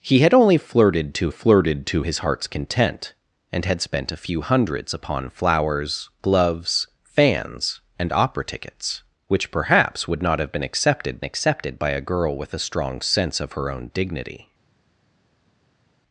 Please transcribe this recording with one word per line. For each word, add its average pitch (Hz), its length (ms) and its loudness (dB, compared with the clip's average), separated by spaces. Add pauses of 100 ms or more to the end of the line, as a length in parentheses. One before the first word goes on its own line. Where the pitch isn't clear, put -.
He 135 160 4
had 160 140 6
only 220 240 6
flirted 85 580 2
to 85 140 0
flirted 80 600 4
to 80 140 0
his 78 180 -4
heart's 71 280 -2
content, - 640 -2 (380)
and 87 140 -4
had 92 160 0
spent - 320 -6
a 76 100 -12
few 82 180 -4
hundreds 82 540 -2
upon 67 340 -6
flowers, 78 800 -2 (120)
gloves, 87 640 0 (160)
fans, 67 800 -2 (180)
and 85 140 -2
opera 80 320 0
tickets, - 580 -12 (240)
which - 240 0
perhaps - 560 0
would 82 160 -4
not 80 160 2
have 71 140 -4
been 73 100 -4
accepted 67 600 -2
accepted 71 560 -4
by 73 120 -2
a 69 100 -2
girl 80 340 -2
with 69 200 -8
a 80 40 -8
strong 67 440 -6
sense 90 380 -2
of 71 120 -8
her 69 180 -6
own 62 220 -10
dignity.' 92 560 -6 (1600)